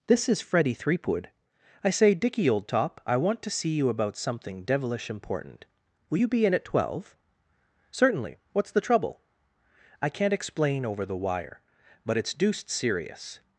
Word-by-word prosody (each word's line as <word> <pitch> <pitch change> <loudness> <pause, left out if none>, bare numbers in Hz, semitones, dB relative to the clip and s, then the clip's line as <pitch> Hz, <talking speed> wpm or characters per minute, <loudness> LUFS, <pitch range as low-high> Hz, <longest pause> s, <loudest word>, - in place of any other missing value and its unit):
"This 235 +2 +5
is 225 -5 +3
Freddie 160 -9 +3
Threepwood. 175 - -1 0.5
I 195 - +4
say, 205 +1 +6
Dickie, 230 +3 +1
old 105 -1 +1
top, - - -1
I 125 +1 +2
want 210 - 0
to 215 - -6
see 160 -4 -1
you 140 -4 +2
about 110 -3 -2
something 100 -7 -6
devilish 120 +2 -2
important. 105 -3 -8 0.4
Will 155 - 0
you 240 - +4
be 235 -2 +3
in 195 - +4
at - - +1
twelve?" - - -2 0.8
"Certainly. 255 -5 +2 0.2
What's 205 +1 0
the 210 - +3
trouble?" 230 +2 +1 0.8
"I - - +1
can't 200 0 0
explain 150 -9 -1
over 100 -3 -3
the 95 0 -5
wire; 90 -2 -4 0.4
but 115 0 0
it's 110 - -1
deuced 200 +3 0
serious." - - -3
160 Hz, 170 wpm, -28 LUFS, -, 0.8 s, say